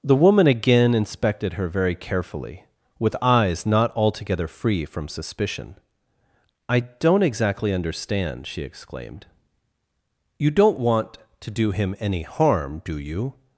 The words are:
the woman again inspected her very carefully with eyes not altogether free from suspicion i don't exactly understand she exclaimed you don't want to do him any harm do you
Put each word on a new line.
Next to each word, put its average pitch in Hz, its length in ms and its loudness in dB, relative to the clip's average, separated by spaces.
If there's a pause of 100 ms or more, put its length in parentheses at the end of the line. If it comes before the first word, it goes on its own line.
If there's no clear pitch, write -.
the 139 120 4
woman 185 320 6
again 120 480 4
inspected 104 580 -2
her 95 140 -4
very 90 260 0
carefully 85 720 -6 (320)
with 110 240 0
eyes 117 440 2
not 110 300 2
altogether 101 520 -2
free 92 380 -2
from 76 220 -10
suspicion - 680 -8 (920)
i 123 120 2
don't 160 460 2
exactly 107 500 0
understand 82 760 -4
she - 160 -10
exclaimed 62 640 -14 (1120)
you 147 120 2
don't 196 280 4
want 117 400 0 (220)
to 117 100 -12
do 107 220 0
him 95 260 -2
any 98 240 -4
harm 80 600 -2
do 80 120 -6
you 82 380 -8 (220)